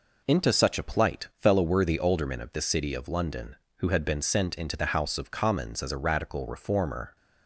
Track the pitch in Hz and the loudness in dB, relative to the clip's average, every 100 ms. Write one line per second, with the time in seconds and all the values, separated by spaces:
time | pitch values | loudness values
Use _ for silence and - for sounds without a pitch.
0 | _ _ - 165 139 - 104 - - - | _ _ 0 2 4 4 2 2 -4 2
1 | 110 - - _ 107 98 82 92 85 80 | 2 0 -14 _ 6 6 4 4 4 2
2 | 87 90 69 62 58 76 - 80 73 64 | 2 2 0 -4 -6 -6 -2 -2 -2 -6
3 | 69 85 85 65 55 - _ _ 90 90 | -4 -2 -2 -4 -10 -16 _ _ 0 0
4 | 76 73 - 107 90 - 80 - 82 80 | 0 -2 0 0 0 -4 -6 -4 -2 0
5 | 73 - - - 110 95 57 - 65 67 | -2 -6 -8 -2 0 0 -4 -6 -6 -4
6 | 80 78 73 69 60 60 - 101 82 60 | -2 -2 -2 -6 -6 -8 -2 -2 0 -4
7 | - _ _ _ | -10 _ _ _